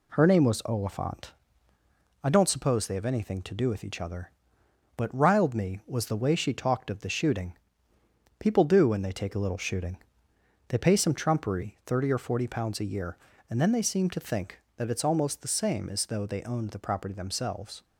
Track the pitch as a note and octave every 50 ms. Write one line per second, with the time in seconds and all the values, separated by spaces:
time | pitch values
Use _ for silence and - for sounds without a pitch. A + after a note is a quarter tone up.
0 | _ _ - - D3+ F3+ F#3+ F3 C#3+ A#2+ A2 - - - A#2 G#2 G2 G2 - -
1 | F#2 - - - - - _ _ _ _ _ _ _ _ _ _ _ _ _ _
2 | _ _ _ _ - C#3 D3+ G3+ F#3+ - - C3 - C#3+ B2 A2 - - G2 F#2+
3 | G2 B2 C3 A#2 G2+ - G2 F#2+ F#2 - G2 G2+ B2 B2+ G#2+ - - A2 - -
4 | F2+ E2+ F2 F2+ F2 - _ _ _ _ _ _ _ _ _ _ _ _ _ -
5 | A#2 A2+ - B2+ D3 F3 G3+ G#3+ F#3+ C#3+ A#2+ A2 G2 F#2+ F#2 G2+ _ - - B2
6 | A2 - A2+ G#2 A#2+ C#3+ E3 E3 - C#3+ A#2 - - C3 B2+ - - - G2+ G2
7 | - F#2 - - - D#3 A#2+ F#2+ F2+ F2 - _ _ _ _ _ _ _ _ _
8 | _ _ _ _ _ _ _ _ - G#3+ G#3+ G#3 E3+ D3 F#3+ G3+ D#3+ A#2+ G#2+ G2+
9 | F#2+ F#2+ G2 - G2+ G2 - G2+ G2+ F#2+ F2+ F2+ - - - F#2 F2 F2 F#2 -
10 | - _ _ _ _ _ _ _ _ _ _ _ _ _ - A#2 - E3+ G3 G3+
11 | - F3 C#3 - - D#3+ D#3 D3+ - G#2+ F#2+ F2+ F2+ G#2 - _ _ - B2 B2+
12 | C#3 C#3 C3+ B2 - - B2 A#2+ B2 A#2+ - A#2+ A2+ A2 G#2 - A2 G2+ G2+ G2+
13 | F2+ F2 - _ _ _ _ _ _ _ A2 A#2 D3 G#3 A#3+ A#3 G#3 - - F#3+
14 | F#3 F#3 - E3+ - - - G2+ F#2 - - - _ _ _ - A#2+ A2+ A#2+ -
15 | - D3 E3 D#3+ D3 D3 - - - - - - - G#3+ D3+ G2 F#2+ F#2 G2 -
16 | - - A2+ G#2 G2+ G2 G#2 G2 - A#2 A#2+ A#2+ A2+ G#2 G2+ G2+ - - G2+ F#2+
17 | - G2+ F#2+ G2 F2+ F#2+ - - B2+ A2+ F2+ E2+ F#2 - - - _ _ _